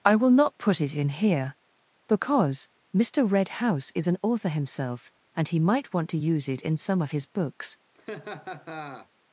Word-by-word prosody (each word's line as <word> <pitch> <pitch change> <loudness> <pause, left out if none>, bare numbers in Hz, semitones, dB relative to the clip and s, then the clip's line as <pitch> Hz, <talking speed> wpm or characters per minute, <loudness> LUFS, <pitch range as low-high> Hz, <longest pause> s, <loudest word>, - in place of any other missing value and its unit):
I 205 +1 +7
will 255 +4 +5
not 290 +4 +5
put 200 -7 +1
it 145 0 -2
in 145 -1 0
here, 140 -5 0 0.5
because 215 - +1 0.2
Mister 235 +6 +3
Red 195 -1 0
House 175 - 0
is 170 +1 -1
an 175 - +2
author 215 -2 0
himself, 135 -5 -3 0.2
and 165 -2 0
he 165 0 -1
might 210 - +1
want 170 -3 -2
to 165 - -2
use 155 -2 -1
it 130 -1 -4
in 160 0 -1
some 190 +4 +1
of 150 -2 -5
his 145 -2 -3
books. 175 - -5
170 Hz, 175 wpm, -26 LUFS, 145-210 Hz, 0.5 s, I